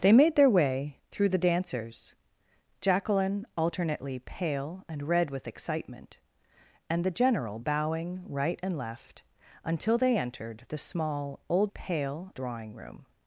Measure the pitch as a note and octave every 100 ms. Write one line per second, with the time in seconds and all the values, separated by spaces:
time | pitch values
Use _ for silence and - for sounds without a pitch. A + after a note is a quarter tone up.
0 | F#3+ A#3 D#4+ D4+ C#4 G3 C#3 C3 D3 -
1 | _ - G3+ F3 F3 E3+ F3+ A#2+ A2+ -
2 | - - _ _ _ _ _ _ G3 F#3
3 | - G3 F#3+ G3+ - - E3 - E3+ D3+
4 | C#3 B2+ - - F3 C#3 C#3+ F#3 - D3+
5 | C#3+ F3 D#3+ C3+ - - - D#3+ - B2
6 | - - _ _ _ _ _ _ _ E3+
7 | F3+ E3+ B3+ G3+ A#2 A2 B2 D3 D#3 D#3+
8 | F3 F#3 F3 C#3 D3 - F#3+ E3 A2+ A#2
9 | - - _ _ - - - E3 G#3+ A3+
10 | B3+ A3+ B2 - A#2 G#2+ - D3+ - E3+
11 | D#3 D3 C#3+ C#3 _ F3+ G3+ - - E3
12 | C#3 D3 F#3 - B2+ A#2 A2 A2 A#1+ -
13 | - _